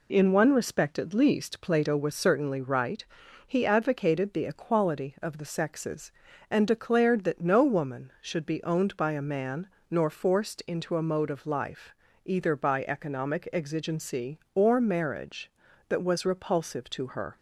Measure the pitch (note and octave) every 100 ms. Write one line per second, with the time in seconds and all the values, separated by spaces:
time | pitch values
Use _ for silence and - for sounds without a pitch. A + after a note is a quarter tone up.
0 | _ G3 F#3+ F#3+ A#3+ C4+ - - D3 -
1 | F3+ G#3 C#4 - - - - D#3 D3+ D3
2 | D3 - G3 C#3 C#3+ C3+ B2+ C3 B2 G#3+
3 | - - - - - B3+ A#3 G#3+ A#3 B3
4 | F3 D#3+ G3+ D#3+ C#3 - - A3 F#3+ C#3+
5 | C#3 - F3 D3+ D3 - D3+ - G#2+ -
6 | - _ - - - G#3+ G#3+ A3 - A#3
7 | A#3 A#3 F3+ - E3+ G#3 C#4+ G3 C3+ B2
8 | C3 _ - F3 D3 D#3+ - F3 G3 -
9 | D#3 D3+ C#3+ C#3 C3 C#3 F#3 _ _ E3+
10 | D#3 - F#3 F#3+ G#3+ - - E3+ - E3+
11 | D#3+ D#3 D3+ C#3 D3+ C#3+ - - - _
12 | _ _ - F#3 F3 C#3+ C#3+ C3+ - C#3+
13 | D3+ C3+ C3+ D#3+ - F3 C#3+ D#3+ D#3 D#3+
14 | - C3+ B2 D#3 _ F#3+ G#3+ B3 A#3 E3+
15 | D#3 F#2 C#2 - - _ _ _ _ G3
16 | F3+ F3 F#3 F#3 - F3 D#3+ B2 - -
17 | C3 - E2+ -